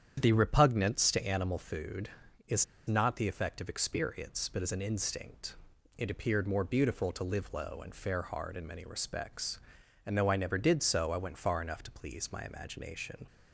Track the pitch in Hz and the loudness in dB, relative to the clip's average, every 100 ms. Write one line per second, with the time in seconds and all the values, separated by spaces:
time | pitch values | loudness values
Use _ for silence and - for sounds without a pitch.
0 | - - 123 110 104 - 147 110 95 - | -8 4 6 8 6 8 8 8 2 4
1 | - - 101 95 92 87 - 80 76 101 | 2 2 0 0 0 -2 -4 -6 -4 -6
2 | 104 - - - - 107 - - - 107 | -8 -12 -20 -20 -2 0 0 -4 0 2
3 | 117 - 104 - 90 - 92 - - - | 2 2 -2 0 -4 -4 -8 -2 0 0
4 | 113 - 76 - - 98 92 95 101 104 | -2 -4 -8 -6 -4 -2 -2 -2 -2 -2
5 | - - - - - - - - _ - | -2 -4 -10 -12 -12 -12 -20 -20 _ -6
6 | 110 - 120 104 98 98 90 127 135 - | -4 -2 0 2 2 0 2 2 2 2
7 | 92 - 92 101 - 76 73 78 87 - | -4 -2 -2 -2 -2 -6 -6 -8 -12 -8
8 | 101 90 87 76 82 90 82 85 85 - | -2 -2 -2 -6 -6 -8 -8 -10 -8 -6
9 | - - - - - - - - - _ | -4 -4 -6 -6 -6 -6 -14 -20 -20 _
10 | - 101 98 98 90 95 135 165 - 90 | -2 2 4 2 2 2 4 4 4 2
11 | 80 90 92 - 98 85 82 78 - - | 2 0 -4 -2 0 0 -2 -6 -10 -10
12 | 73 - - - - - - - - 82 | -10 -8 -8 -6 -8 -10 -10 -10 -8 -8
13 | - - 131 - - | -10 -10 -16 -18 -20